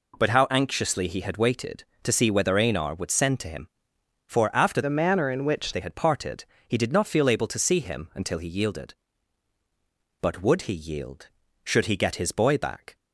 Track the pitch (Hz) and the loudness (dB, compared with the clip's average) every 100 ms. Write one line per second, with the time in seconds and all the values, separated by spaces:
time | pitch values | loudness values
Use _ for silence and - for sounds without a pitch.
0 | _ - 110 123 135 131 139 - - - | _ 0 2 4 4 2 0 -2 -2 -2
1 | 90 95 87 90 117 123 - - - _ | -2 -4 -6 0 0 0 -8 -12 -18 _
2 | - - 113 101 95 95 117 95 76 80 | -4 2 4 4 2 2 2 0 -2 -6
3 | 87 - 135 131 85 78 80 _ _ _ | -4 0 0 0 -4 -10 -12 _ _ _
4 | _ _ _ 120 107 123 190 - 143 147 | _ _ _ 2 2 2 2 2 -2 0
5 | 170 190 139 131 143 147 - 92 - - | 2 2 0 -2 -2 -2 -4 -6 -8 -2
6 | 160 143 - 55 - _ _ 117 113 175 | 0 0 -4 -10 -16 _ _ -2 2 2
7 | 214 156 139 110 113 - - 180 92 69 | 2 2 4 2 0 -2 0 0 0 -8
8 | 76 - 92 85 85 92 107 85 58 - | -8 -8 -4 -4 -4 -2 -2 -4 -14 -18
9 | _ _ _ _ _ _ _ _ _ _ | _ _ _ _ _ _ _ _ _ _
10 | _ _ 90 90 98 180 - 87 78 76 | _ _ -4 0 0 0 -2 -8 -6 -8
11 | 64 67 - _ _ _ - 120 104 98 | -8 -14 -20 _ _ _ 0 2 2 0
12 | 95 - 90 - 120 147 69 50 - _ | 0 0 -4 2 2 2 -2 -8 -20 _
13 | _ | _